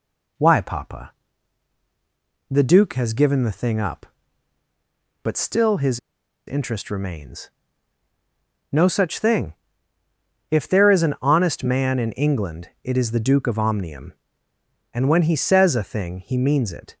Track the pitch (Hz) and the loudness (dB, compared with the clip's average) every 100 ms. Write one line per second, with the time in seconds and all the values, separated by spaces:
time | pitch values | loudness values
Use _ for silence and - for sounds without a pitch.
0 | _ _ _ _ 156 139 - 76 67 55 | _ _ _ _ 2 2 0 -8 -8 -14
1 | 62 _ _ _ _ _ _ _ _ _ | -16 _ _ _ _ _ _ _ _ _
2 | _ _ _ _ _ 135 127 185 208 131 | _ _ _ _ _ 0 6 6 4 0
3 | 117 110 143 139 120 - 120 110 98 67 | -4 0 2 2 -2 -2 -2 -2 -2 -6
4 | - _ _ _ _ _ _ _ _ _ | -18 _ _ _ _ _ _ _ _ _
5 | _ _ 151 - - 226 226 196 135 120 | _ _ -8 -6 -4 0 2 2 0 -2
6 | _ _ _ _ - 143 - 110 - 98 | _ _ _ _ -6 -6 -4 -6 -6 -6
7 | 95 80 67 - - _ _ _ _ _ | -6 -8 -12 -16 -18 _ _ _ _ _
8 | _ _ _ _ _ _ _ 143 180 - | _ _ _ _ _ _ _ 2 2 2
9 | 180 - 220 214 80 - _ _ _ _ | -2 0 0 0 -2 -12 _ _ _ _
10 | _ _ _ _ _ 156 - 190 208 190 | _ _ _ _ _ -2 2 4 4 4
11 | 160 - 135 160 180 - 127 127 131 131 | 0 -2 0 2 2 -2 -2 0 0 -2
12 | 113 - 147 131 92 80 90 _ - 127 | -2 -2 0 0 -4 -6 -14 _ -4 -2
13 | 113 113 117 139 127 107 110 107 87 69 | 0 -2 2 2 0 -2 -2 -2 -6 -10
14 | 73 _ _ _ _ _ _ _ _ 120 | -14 _ _ _ _ _ _ _ _ -2
15 | 135 170 160 156 - 190 190 123 - 110 | 2 2 2 0 2 4 4 2 -4 -6
16 | 87 90 - 127 131 147 107 80 - - | -6 -8 -4 0 2 0 -2 -6 -14 -20